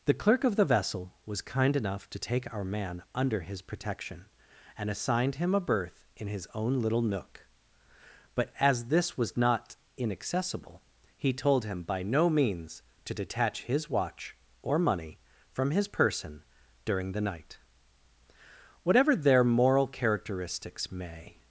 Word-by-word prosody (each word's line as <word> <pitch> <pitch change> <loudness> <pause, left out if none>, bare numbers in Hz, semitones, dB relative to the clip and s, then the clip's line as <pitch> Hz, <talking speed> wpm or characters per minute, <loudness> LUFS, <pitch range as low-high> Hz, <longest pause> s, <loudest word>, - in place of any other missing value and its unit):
The 145 - +4
clerk 220 +6 +4
of 245 -6 +3
the 205 - +6
vessel 90 - 0
was 105 -2 -4
kind 135 +2 +2
enough 100 -7 -3
to - - -8
take 125 +5 -3
our 105 -3 -5
man 95 -3 -5
under 125 -5 0
his 95 +2 -9
protection, - - -8 0.5
and 105 - -4
assigned 120 +6 0
him 175 +6 0
a 200 - +5
berth 95 - -2
in 105 - -7
his 100 -3 -6
own 120 +4 0
little 115 +1 +1
nook; 100 -5 -4 0.9
but - - 0
as 135 -4 +4
this 170 +7 +2
was 120 -2 -2
not 120 -2 +2 0.2
inaccessible, 130 - -4 0.3
he 135 -2 0
told 135 -2 +2
him 95 -4 -6
by 95 +2 -3
no 145 - +3
means 95 - 0 0.2
to - - -4
detach - - -2
his 145 +5 -1
watch - - -3 0.3
or 145 +5 +1
money 85 - 0 0.3
from 130 +1 0
his 200 +7 +1
person 75 - 0 0.4
during 95 0 -1
the 105 +2 -3
night. 90 -7 -6 1.2
Whatever 265 - +6
their 140 - +6
moral 125 +3 +5
characteristics 105 -8 -3
may 85 -3 -11
120 Hz, 150 wpm, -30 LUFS, 100-140 Hz, 1.2 s, the